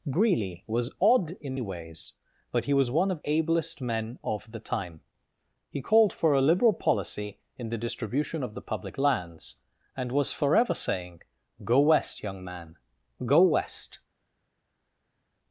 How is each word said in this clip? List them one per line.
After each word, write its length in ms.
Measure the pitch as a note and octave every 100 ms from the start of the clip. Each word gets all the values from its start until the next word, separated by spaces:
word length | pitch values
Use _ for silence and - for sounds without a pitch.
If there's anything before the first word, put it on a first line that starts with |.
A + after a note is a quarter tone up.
| C#3+
Greeley 540 | C3+ A3+ C#3+ G2 F2
was 260 | - A2+ A#2+ -
odd 340 | G#3 B3 D#3 -
in 180 | C#3 C3
ways, 540 | G#2 F2 E2 E2 - _ _ _ _
but 140 | A#2+
he 80 | C3+
was 180 | C#3 B2
one 180 | C#3 G3
of 140 | E3+
ablest 560 | D3 D#3 D#3 E3 D#3 -
men 360 | B2 A2+ A2 B2+
of 260 | C3 G#2+ -
the 100 | G#2+
time. 400 | - A2 F2+ D#2+ _ _ _ _ _ _ _
He 120 | C#3+
called 320 | - A3 G#3+
for 200 | - D#3+
a 80 | C#3
liberal 320 | C3+ F3+ A#3
policy 680 | G3 - A2 F#2 - G#2 - _ -
in 120 | A#2
the 80 | A2
distribution 680 | A#2 - G#2+ B2+ D3 D#3+
of 120 | B2
the 60 | G#2+
public 360 | - G#2+ F#2+ -
lands 600 | C#3 A2+ E2+ E2 - - _ _ _ -
and 140 | B2+
was 200 | C3+ C#3
forever 420 | - C#3+ F3 A#3+
saying, 500 | - - F#2+ F2+ F2 - _ _ _
"Go 140 | G2+ B2+
West, 440 | D3 D3+ - -
young 200 | G#2 F#2+
man, 340 | F#2 F2+ E2 D#2+ _ _ _ _
go 160 | B2 D3
West." 580 | F#3 B2+ - - - - _ _ _ _ _ _ _ _ _ _ _ _ _ _ _